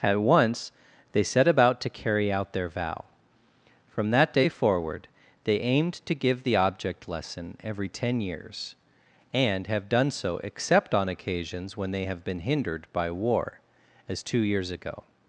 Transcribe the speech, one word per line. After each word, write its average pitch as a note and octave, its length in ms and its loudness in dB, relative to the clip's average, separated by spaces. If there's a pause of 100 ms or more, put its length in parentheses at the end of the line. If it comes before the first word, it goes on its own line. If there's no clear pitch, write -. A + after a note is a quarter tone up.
At G#2 180 2
once A#2+ 500 2 (400)
they G#2+ 120 2
set C3 240 4
about B2+ 340 4
to - 80 -4
carry G#2 420 0
out G2 220 -2
their F2+ 160 -2
vow. E2 360 -6 (840)
From G#2+ 220 -2
that C3+ 220 4
day C3+ 160 4
forward F2 580 0 (360)
they G#2+ 160 2
aimed C#3+ 360 2 (120)
to E3 80 -2
give B2+ 300 0
the A#2 120 2
object F#2 520 0
lesson E2+ 540 -8
every G2+ 280 -6
ten B2 300 -2
years - 560 -8 (580)
and G2+ 340 0
have G2+ 220 -4
done B2+ 200 2
so F2+ 320 -4
except - 520 0
on G2 140 2
occasions F2+ 680 -6
when F#2+ 140 -4
they F#2+ 140 -2
have F#2 180 -6
been F2+ 160 -4
hindered F2+ 520 -4
by E2+ 200 -2
war, G2+ 480 -2 (480)
as A#2 160 -6
two B2 160 0
years G2+ 320 0
ago. - 320 -10 (240)